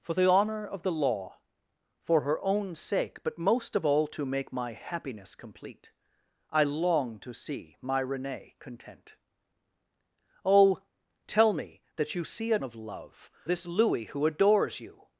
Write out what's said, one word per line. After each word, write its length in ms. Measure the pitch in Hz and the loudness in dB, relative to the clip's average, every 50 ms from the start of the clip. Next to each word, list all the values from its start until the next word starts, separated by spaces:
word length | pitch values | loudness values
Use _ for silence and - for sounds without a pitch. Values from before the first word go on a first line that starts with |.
For 120 | _ - 165 | _ -2 0
the 140 | 185 185 185 | 4 4 6
honor 360 | 180 190 208 214 220 214 208 | 6 4 4 2 -2 -6 -6
of 160 | - - 175 | -8 -8 -4
the 100 | - 190 | -4 -2
law, 460 | 165 156 147 131 113 101 92 92 - _ _ _ _ _ _ _ _ _ _ _ _ _ | 0 2 2 2 2 0 -4 -10 -14 _ _ _ _ _ _ _ _ _ _ _ _ _
for 220 | _ - 165 151 | _ 2 2 2
her 180 | 127 143 151 - | 4 2 -2 0
own 320 | - 190 196 208 202 190 170 | 0 0 0 0 -2 -2 -2
sake, 500 | - - - 202 185 123 98 _ - _ | -2 0 2 2 0 -2 -2 _ -6 _
but 140 | 160 - | -6 -6
most 380 | - 165 185 226 254 - - - | 0 0 2 2 2 -2 -2 -2
of 100 | 196 160 | 0 2
all 220 | 147 143 151 156 | 2 2 2 2
to 180 | 147 - - 143 | 0 -4 -4 -4
make 260 | 131 135 135 131 - | -2 -2 -4 -4 -4
my 220 | - 123 123 120 110 | -6 -6 -6 -6 -8
happiness 600 | - - - 175 165 - 147 117 104 95 - - | -10 -10 -8 -8 -6 -6 -8 -10 -8 -8 -8 -8
complete, 560 | - - 110 - - - 139 110 _ - - _ _ _ _ _ _ _ _ _ _ _ _ | -8 -10 -18 -16 -14 -14 -14 -14 _ -20 -20 _ _ _ _ _ _ _ _ _ _ _ _
I 140 | - 156 151 | 2 2 2
long 560 | 143 143 156 170 180 170 151 131 120 110 104 | 2 0 0 0 2 2 2 0 -2 -8 -12
to 140 | - 127 117 | -12 -10 -8
see 420 | - - - 147 113 87 78 - _ | -6 -4 -4 -6 -6 -8 -14 -20 _
my 180 | - 127 135 135 | -6 -2 -2 -2
Renee 560 | 131 127 135 131 131 139 131 104 - - _ _ | 0 -2 -4 -4 -4 -6 -8 -10 -12 -18 _ _
content. 560 | - 139 123 113 - 120 95 _ _ - - _ _ _ _ _ _ _ _ _ _ _ _ _ _ _ _ _ _ _ _ _ _ _ _ _ _ | -14 -14 -14 -14 -14 -16 -18 _ _ -20 -20 _ _ _ _ _ _ _ _ _ _ _ _ _ _ _ _ _ _ _ _ _ _ _ _ _ _
Oh! 360 | 185 196 202 196 196 185 - _ _ _ _ _ _ _ _ _ | 6 8 8 8 8 6 0 _ _ _ _ _ _ _ _ _
tell 280 | - - 214 226 220 196 | -2 4 4 4 4 4
me 260 | 151 107 85 80 _ _ _ _ | -2 -6 -8 -14 _ _ _ _
that 200 | - 151 - - | -4 -4 -2 -2
you 80 | 175 160 | -4 -2
see 280 | - - - 220 226 | -2 -2 -2 0 0
a 60 | 220 202 | -2 -2
of 140 | 139 123 107 | -2 -8 -10
love 520 | 113 110 107 98 87 80 73 - - - - _ _ _ | -12 -10 -10 -10 -10 -12 -14 -18 -20 -20 -20 _ _ _
this 220 | - 180 - - | -2 -2 0 0
Louis 400 | 175 170 190 233 214 151 120 113 | 0 2 2 2 2 2 -2 -4
who 200 | - - 139 147 | -6 -4 0 0
adores 540 | 156 147 - 196 202 214 202 165 120 - - | 0 2 4 4 4 6 4 2 0 -4 -10
you! 280 | 120 98 - - - _ _ | -12 -14 -14 -20 -20 _ _